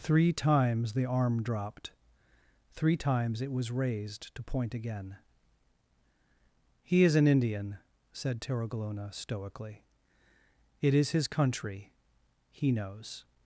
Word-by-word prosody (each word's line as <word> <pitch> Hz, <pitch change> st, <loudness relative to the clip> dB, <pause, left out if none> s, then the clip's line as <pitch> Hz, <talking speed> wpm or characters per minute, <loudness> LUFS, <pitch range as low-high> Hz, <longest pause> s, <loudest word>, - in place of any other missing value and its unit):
Three 160 Hz, +2 st, +4 dB
times 125 Hz, -8 st, +2 dB
the 130 Hz, +1 st, +1 dB
arm 125 Hz, -2 st, +1 dB
dropped. 105 Hz, -3 st, -6 dB, 0.8 s
Three 160 Hz, +2 st, +2 dB
times 120 Hz, -6 st, -1 dB
it 135 Hz, +2 st, -5 dB
was 125 Hz, -2 st, -3 dB
raised 115 Hz, -4 st, -4 dB
to 130 Hz, -, -11 dB
point 120 Hz, -1 st, -4 dB
again. 105 Hz, -5 st, -8 dB, 1.6 s
"He 180 Hz, +1 st, +5 dB
is 175 Hz, -3 st, +7 dB
an 150 Hz, -1 st, +7 dB
Indian," 105 Hz, -8 st, +2 dB, 0.3 s
said 125 Hz, -4 st, -5 dB
Terogloona, 110 Hz, -5 st, -5 dB
stoically. 105 Hz, +2 st, -9 dB, 1.0 s
"It 140 Hz, -1 st, +4 dB
is 145 Hz, -1 st, +4 dB
his 160 Hz, -5 st, +2 dB
country. 110 Hz, -9 st, -2 dB, 0.6 s
He 140 Hz, -3 st, 0 dB
knows. 105 Hz, -, -6 dB
120 Hz, 115 wpm, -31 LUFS, 105-140 Hz, 1.6 s, is